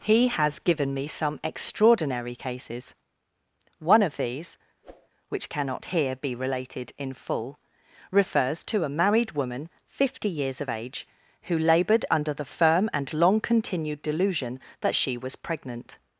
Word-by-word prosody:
He 230 +4 +5
has 150 -10 +1
given 145 -6 0
me 135 0 -3
some 150 0 -1
extraordinary 140 - +2
cases; 125 -1 -7 0.8
one 195 +8 +6
of 180 -8 0
these, 140 +8 -2 0.7
which - - -2
cannot 140 -3 -4
here 145 -7 0
be 130 0 -4
related 130 -1 -5
in 135 -2 -6
full, 130 +2 -5 0.5
refers 175 -6 +2
to 210 -7 0
a 145 -1 -4
married 210 +6 +3
woman 140 +1 -4 0.2
fifty 260 -6 -1
years 140 -6 -3
of 140 -4 -3
age, 120 +4 -6 0.4
who 170 - +2
laboured 170 +7 +4
under 150 -1 +1
the 145 0 -6
firm 165 +8 +3
and 145 0 -3
long 175 +7 +5
continued 175 -11 0
delusion 150 -6 -1 0.2
that - - +1
she 130 -2 +4
was 130 +2 -4
pregnant. 130 -7 -7
150 Hz, 145 wpm, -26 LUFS, 130-175 Hz, 0.8 s, one